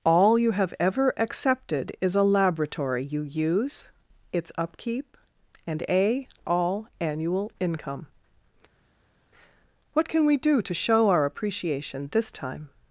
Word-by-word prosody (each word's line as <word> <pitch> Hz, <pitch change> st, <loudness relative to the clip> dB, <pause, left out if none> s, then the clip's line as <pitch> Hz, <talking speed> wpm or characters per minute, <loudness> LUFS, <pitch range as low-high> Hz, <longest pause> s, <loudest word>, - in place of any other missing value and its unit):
All 195 Hz, +8 st, +6 dB
you 235 Hz, -1 st, +3 dB
have 195 Hz, -4 st, 0 dB
ever 255 Hz, +10 st, +3 dB
accepted 225 Hz, -, -1 dB
is 185 Hz, 0 st, +1 dB
a 200 Hz, -, +5 dB
laboratory 160 Hz, -10 st, +2 dB
you 150 Hz, +2 st, -4 dB
use, 160 Hz, -, -2 dB, 0.4 s
its 170 Hz, -2 st, -3 dB
upkeep, 235 Hz, -, -5 dB, 0.5 s
and 160 Hz, 0 st, -4 dB
a 220 Hz, +8 st, +2 dB, 0.2 s
all 180 Hz, +5 st, 0 dB
annual 170 Hz, +6 st, -2 dB
income. 160 Hz, -6 st, -4 dB, 1.9 s
What 315 Hz, +1 st, +2 dB
can 320 Hz, -1 st, +3 dB
we 295 Hz, -1 st, +5 dB
do 290 Hz, -2 st, +3 dB
to 180 Hz, -3 st, -5 dB
show 225 Hz, +5 st, +4 dB
our 175 Hz, -6 st, +5 dB
appreciation 145 Hz, -5 st, -4 dB
this 225 Hz, 0 st, 0 dB
time?" 140 Hz, +2 st, -9 dB
185 Hz, 125 wpm, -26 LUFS, 155-225 Hz, 1.9 s, All